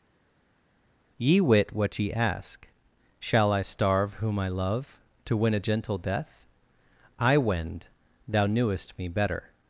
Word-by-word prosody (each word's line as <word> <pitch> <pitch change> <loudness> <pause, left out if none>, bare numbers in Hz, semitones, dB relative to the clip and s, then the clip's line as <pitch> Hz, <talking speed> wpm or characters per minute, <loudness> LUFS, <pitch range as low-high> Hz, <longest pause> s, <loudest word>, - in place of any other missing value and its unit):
Ye 155 +11 +5
wit 110 - +4
what 105 -1 -2
ye 105 -1 -1
ask. 115 -5 -3 0.5
Shall 105 -3 +3
I 100 -1 +1
starve 100 +1 0
whom 105 0 -3
I 95 -1 -2
love, 95 +9 -4 0.3
to 115 - 0
win 110 +1 +2
a 105 - +1
gentle 110 0 -2
death? 85 - -5 0.8
I 130 +5 +5
wend 90 - -2 0.4
thou 105 -2 +2
knewest 105 -2 -1
me 90 -1 -6
better." 95 -1 -3
105 Hz, 135 wpm, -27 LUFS, 95-115 Hz, 0.8 s, Ye